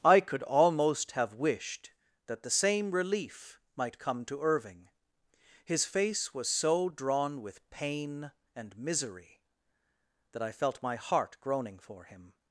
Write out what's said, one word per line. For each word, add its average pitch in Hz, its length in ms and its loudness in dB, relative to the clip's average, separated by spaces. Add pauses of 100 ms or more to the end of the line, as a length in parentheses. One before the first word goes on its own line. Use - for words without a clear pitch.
I 185 160 10
could 156 240 -2
almost 151 680 4
have 113 240 -2
wished 127 560 -4 (340)
that 113 160 -6
the 127 80 -12
same 208 420 2
relief 180 680 -2 (160)
might 123 240 -4
come 123 260 -4
to 139 160 -8
Irving. 107 480 -2 (760)
His 165 220 0
face 202 480 -2
was 123 160 -6
so 170 400 2
drawn 139 560 -2
with - 260 -14
pain 147 600 -6 (240)
and 107 220 -14
misery 120 640 -6 (920)
that 113 100 -6
I 110 100 -4
felt - 300 -2
my 123 140 -2
heart 143 440 0
groaning 123 380 -4
for 95 260 -18
him. 92 300 -20 (180)